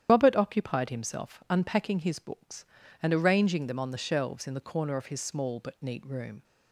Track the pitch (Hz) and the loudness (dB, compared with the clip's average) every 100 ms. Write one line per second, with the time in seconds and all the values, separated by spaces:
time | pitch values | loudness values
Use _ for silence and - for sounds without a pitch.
0 | - 233 269 226 202 220 - 135 127 120 | 6 8 8 6 0 -2 0 -2 -2 -6
1 | 113 127 - - _ 180 180 214 - 196 | -6 -8 -10 -16 _ 0 2 -2 0 -2
2 | 170 156 - - _ - - - - - | -2 -4 -10 -14 _ -20 -20 -20 -20 -4
3 | 160 160 175 196 202 170 131 127 131 127 | 0 4 4 4 4 0 -2 -4 -6 -6
4 | - 156 131 135 - 135 - 165 151 135 | -2 -2 -2 -6 -8 -10 -6 -4 -2 -4
5 | - 139 - 151 131 120 135 - 135 120 | -6 -10 -8 -4 -4 -6 -10 -10 -8 -8
6 | 139 131 117 104 _ _ _ | -8 -10 -10 -14 _ _ _